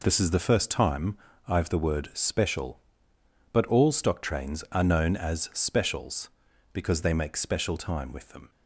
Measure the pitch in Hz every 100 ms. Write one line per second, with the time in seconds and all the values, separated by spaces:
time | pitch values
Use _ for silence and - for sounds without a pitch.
0 | 95 - 90 87 - 110 - - 98 71
1 | 90 101 - _ - 87 82 87 78 73
2 | 71 - - - 101 - 65 - _ _
3 | _ _ _ _ _ 117 - 120 151 143
4 | - - - 73 67 78 - 92 90 82
5 | 80 98 80 82 - - - - - 73
6 | 67 - - _ _ _ _ 98 - 82
7 | 82 80 76 - - 85 - 82 - 80
8 | 65 69 - - - _